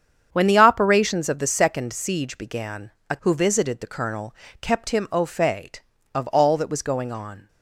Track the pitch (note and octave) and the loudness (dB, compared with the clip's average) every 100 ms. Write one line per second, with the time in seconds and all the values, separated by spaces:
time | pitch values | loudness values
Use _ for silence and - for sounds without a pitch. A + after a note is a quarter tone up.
0 | _ _ _ F3+ G3 G3+ A3+ A#3 G3+ G3+ | _ _ _ 0 4 8 6 6 2 4
1 | G#3 F3+ D#3 C#3+ C#3 - E3 D3+ B2 - | 2 -2 -4 -4 -4 2 0 0 -8 -8
2 | - F3+ B2+ - G#2+ A#2 A2 G#2 G#2 _ | -6 -4 -6 -10 -10 -8 -8 -12 -14 _
3 | _ - F3+ D#3 F3+ G#3 D3 A#2+ - - | _ -2 -2 2 2 2 -2 -4 -8 -6
4 | A2+ A2 G#2+ _ - - - A3+ - A3 | -4 -4 -10 _ -20 -16 -4 -2 0 -4
5 | G3 F3 E3+ - D#3+ G2 - - _ _ | 0 -2 -2 0 0 0 -12 -20 _ _
6 | _ C3+ B2+ D3 D3 D#3 D3 D3 - B2+ | _ -6 0 4 4 2 -2 -4 -4 -4
7 | B2 A2+ G#2 G2 G2+ _ | -4 -8 -10 -14 -20 _